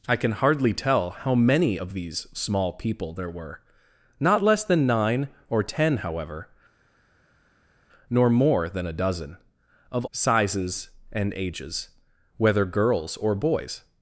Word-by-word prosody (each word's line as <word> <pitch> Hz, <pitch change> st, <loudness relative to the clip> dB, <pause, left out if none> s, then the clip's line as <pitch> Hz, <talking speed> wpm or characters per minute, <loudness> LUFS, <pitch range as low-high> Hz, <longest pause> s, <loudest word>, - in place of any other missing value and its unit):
I 125 Hz, -, +4 dB
can 120 Hz, 0 st, 0 dB
hardly 130 Hz, +1 st, +3 dB
tell 130 Hz, -8 st, +1 dB
how 130 Hz, +7 st, -2 dB
many 135 Hz, +8 st, +4 dB
of 90 Hz, 0 st, -8 dB
these 85 Hz, -5 st, -6 dB
small 95 Hz, -3 st, -1 dB
people 110 Hz, -7 st, -6 dB
there 90 Hz, -1 st, -7 dB
were; 85 Hz, -4 st, -12 dB, 0.6 s
not 195 Hz, +7 st, +4 dB
less 215 Hz, 0 st, +4 dB
than 175 Hz, -9 st, +3 dB
nine 120 Hz, +3 st, +1 dB, 0.2 s
or 110 Hz, -2 st, +2 dB
ten, 140 Hz, +7 st, +1 dB
however, 85 Hz, -5 st, -7 dB, 1.6 s
nor 125 Hz, 0 st, +5 dB
more 120 Hz, -, +4 dB
than 90 Hz, -1 st, -5 dB
a 80 Hz, -, -9 dB
dozen, 90 Hz, -3 st, -3 dB, 0.5 s
of 125 Hz, 0 st, -2 dB
sizes, 95 Hz, -4 st, +1 dB, 0.2 s
and 100 Hz, -2 st, -2 dB
ages, 95 Hz, -3 st, -6 dB, 0.5 s
whether 105 Hz, -2 st, +4 dB
girls 100 Hz, -3 st, 0 dB
or 110 Hz, -1 st, 0 dB
boys. 100 Hz, -, -2 dB
105 Hz, 135 wpm, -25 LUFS, 90-125 Hz, 1.6 s, nor